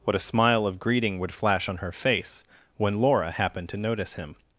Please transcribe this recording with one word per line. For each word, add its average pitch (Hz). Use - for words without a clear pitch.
What 101
a 98
smile 113
of 92
greeting 113
would 90
flash 101
on 92
her 90
face -
when 104
Laura 110
happened 90
to 101
notice 104
him. 78